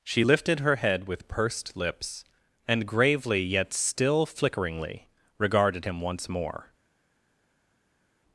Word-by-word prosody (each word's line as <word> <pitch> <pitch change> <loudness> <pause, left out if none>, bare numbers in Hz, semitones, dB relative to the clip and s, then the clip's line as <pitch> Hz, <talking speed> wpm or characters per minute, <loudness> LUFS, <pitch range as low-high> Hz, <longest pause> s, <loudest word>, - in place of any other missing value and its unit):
She 120 - +2
lifted 155 +5 +4
her 145 0 +3
head 95 -6 0
with 95 +3 -8
pursed 110 +1 -3
lips, - - -5 0.4
and 115 -2 +1
gravely 120 -3 +3
yet 95 +1 0
still 150 +4 +2
flickeringly 90 - -4 0.3
regarded 100 -5 +2
him 85 -2 -5
once 90 +1 -6
more. 85 -3 -6
110 Hz, 115 wpm, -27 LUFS, 90-135 Hz, 0.4 s, lifted